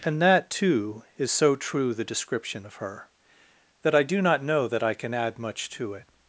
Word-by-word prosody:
And 160 0 -1
that, 185 0 +6
too, 110 - 0
is 135 -4 -1
so 145 0 +5
true 135 -5 -2
the 115 +1 -5
description - - -5
of - - -18
her, - - -11 0.7
that 155 -1 +1
I 145 - +8
do 190 +8 -1
not 165 -6 +3
know 150 -4 +1
that 115 -1 -2
I 110 -1 +1
can 120 +3 -8
add 115 -1 -3
much 110 -2 -6
to 100 - -7
it. 100 - -15
135 Hz, 210 wpm, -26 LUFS, 115-155 Hz, 0.7 s, I